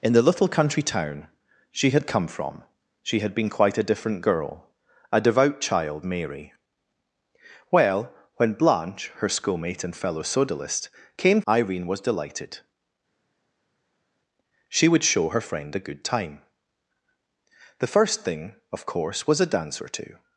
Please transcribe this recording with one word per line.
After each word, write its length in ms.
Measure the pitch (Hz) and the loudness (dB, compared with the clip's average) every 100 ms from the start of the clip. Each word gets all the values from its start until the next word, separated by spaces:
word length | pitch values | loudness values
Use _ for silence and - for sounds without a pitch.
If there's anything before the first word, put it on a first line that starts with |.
In 100 | 113 | 6
the 100 | 120 | 6
little 240 | 131 - 185 | 6 4 2
country 340 | - 151 156 | 4 2 2
town 460 | 147 98 76 73 - _ _ _ _ | -2 -2 -4 -8 -14 _ _ _ _
she 200 | - 139 | 0 2
had 160 | 143 151 | 2 0
come 200 | 113 82 | -2 -2
from 360 | - 71 76 - _ _ _ | -6 -10 -10 -20 _ _ _
she 160 | - 110 | -4 -2
had 160 | 104 | -2
been 140 | 101 107 | -2 -4
quite 280 | - 101 113 | 4 2 4
a 120 | 101 | 0
different 320 | 107 110 98 | -2 -2 -2
girl, 440 | 107 85 71 85 _ _ _ _ _ | 0 0 -2 -10 _ _ _ _ _
a 100 | 107 | 2
devout 380 | 113 113 143 143 | 4 4 2 0
child 460 | - 92 78 76 | -2 -2 -2 -6
Mary. 480 | 90 90 78 69 73 _ _ _ _ _ _ _ _ _ - - _ | -6 -4 -6 -10 -16 _ _ _ _ _ _ _ _ _ -20 -20 _
Well, 420 | 180 110 98 123 - _ _ | 4 4 0 -4 -14 _ _
when 160 | 117 | 0
Blanche, 580 | 101 160 95 82 101 - - | 4 2 2 -2 -10 -14 -6
her 120 | 101 | -4
schoolmate 540 | - - 90 85 90 | -2 -2 -4 -6 -6
and 120 | 90 | -8
fellow 280 | - 92 80 | -6 -6 -4
Sodalist, 640 | - 131 135 76 67 - - - - - | -2 0 0 -2 -6 -8 -8 -20 -20 0
came 240 | 185 214 208 | 4 4 4
Irene 380 | 214 98 92 87 | 2 2 -2 -4
was 140 | 98 | -2
delighted. 600 | - 98 76 - - - _ _ _ _ _ _ _ _ _ _ _ _ _ _ _ _ _ _ _ _ _ | -2 -2 -6 -10 -14 -16 _ _ _ _ _ _ _ _ _ _ _ _ _ _ _ _ _ _ _ _ _
She 180 | - 160 | 2 4
would 160 | 165 | 4
show 260 | - - 80 | 2 0 0
her 120 | 113 | -2
friend 340 | - 82 73 98 | -4 -8 -6 -8
a 100 | - | -8
good 160 | 73 | -10
time. 380 | - 120 85 73 _ _ _ _ _ _ _ _ _ _ _ _ - _ | -4 -4 -4 -12 _ _ _ _ _ _ _ _ _ _ _ _ -20 _
The 120 | 123 | 2
first 320 | 202 214 - | 4 2 0
thing, 300 | - 78 92 - _ | -4 -6 -10 -18 _
of 140 | - - | -10 -6
course, 420 | - 80 - - | -4 -4 -4 0
was 140 | 151 | 2
a 100 | 175 | 2
dance 300 | 95 78 - | 0 -2 -10
or 80 | - | -10
two. 280 | - - - _ | -10 -12 -18 _